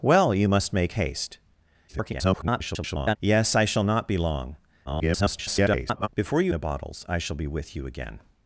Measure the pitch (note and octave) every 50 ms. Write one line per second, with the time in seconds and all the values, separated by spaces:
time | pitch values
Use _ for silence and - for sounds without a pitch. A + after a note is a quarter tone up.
0 | - B2+ D#3+ F#3+ F#3 C#3 G2+ G2 G#2 G2+ G2+ G2+ - - - G2 F2 E2+ - A2
1 | E2+ C#2 C#2 - - - - _ _ _ _ _ _ _ _ _ _ _ - A#2
2 | A2 - A2 - E2+ F#2+ F#2+ - - - A#2+ - - - - F2+ F#2 - - D2+
3 | C2+ A2 G#2+ _ - G2+ G#2+ A2 A2+ - - A2+ G#2+ G#2 - A2+ G2+ G2+ A2 A2+
4 | A2+ - G#2 F2 E2+ E2 D2+ C#2 B1+ C2 D2 - _ _ _ _ _ C#2+ C#2+ D#2
5 | D#2 D#2+ F2 - G2+ G2+ - - - - - F2+ G2+ G2+ - B1+ B1+ - A#2 -
6 | G#2+ G#2+ - - G2+ - C#3+ D#3+ F#3 F#3 D#3+ D#2 D2+ D#2 C#2+ - - - - -
7 | - - F2 F2 - - E2 D2 D#2 C#2+ D2 D#2 - - - D#2 C2+ C2+ B1 C#2+
8 | B1+ G#1+ G#1+ G#1 - _ _ _ _